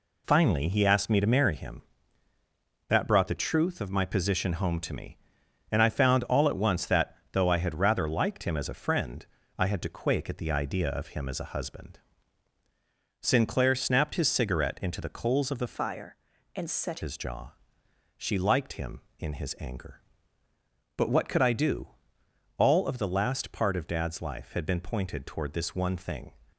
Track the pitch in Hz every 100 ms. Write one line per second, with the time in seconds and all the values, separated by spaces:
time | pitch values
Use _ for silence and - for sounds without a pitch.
0 | _ _ - 151 151 76 78 101 98 101
1 | - 104 101 127 127 80 64 - _ _
2 | _ _ _ _ _ _ _ _ _ 113
3 | 92 101 92 85 - 156 175 - 95 98
4 | 92 104 90 92 117 82 92 85 - 67
5 | 50 - _ _ _ _ _ 107 110 -
6 | 131 127 - 127 151 - 107 87 - 85
7 | - - _ 98 90 87 87 78 98 104
8 | 80 80 180 - 98 76 69 64 - 160
9 | 67 60 - _ _ - 95 101 - -
10 | 151 98 - - 80 73 71 92 76 71
11 | - 73 67 69 - 73 67 - - -
12 | _ _ _ _ _ _ _ _ _ _
13 | _ _ - 120 113 - 127 131 - 127
14 | 151 - 156 - 107 85 69 - 90 85
15 | 78 - 117 135 135 127 123 - 113 92
16 | - _ _ _ _ - 165 - - 160
17 | 76 - 67 58 60 _ _ _ _ _
18 | _ _ - 98 95 131 139 - 64 57
19 | _ _ 80 71 71 - 64 62 - -
20 | _ _ _ _ _ _ _ _ _ -
21 | 113 120 - - 127 113 151 64 - _
22 | _ _ _ _ _ - 113 165 196 127
23 | 98 95 110 135 - - 104 90 80 85
24 | 82 - 78 60 - 90 80 87 - 110
25 | 92 69 67 - 73 82 - 92 90 92
26 | - 71 - - -